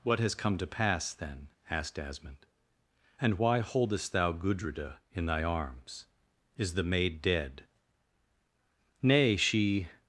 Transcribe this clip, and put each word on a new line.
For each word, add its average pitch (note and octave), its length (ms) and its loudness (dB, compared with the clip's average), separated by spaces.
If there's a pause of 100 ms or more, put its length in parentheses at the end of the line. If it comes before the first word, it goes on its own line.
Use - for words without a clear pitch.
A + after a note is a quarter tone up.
"What A#2 160 2
has A2+ 140 2
come G2+ 240 0
to F2+ 80 -2
pass, G2 480 0
then?" C#2+ 360 -10 (200)
asked D#2+ 300 -4
Asmund, C#2+ 480 -12 (720)
"and A2 180 2
why A#2 220 2
holdest A2 540 0
thou F2 180 4
Gudruda E2 680 -4 (160)
in F2 140 -2
thy D#2+ 160 0
arms? D#2+ 640 -4 (500)
Is F#2+ 160 -2
the F2 120 -2
maid F2+ 360 0
dead?" D#2 460 0 (1400)
"Nay, C3 340 6
she G2+ 520 0 (200)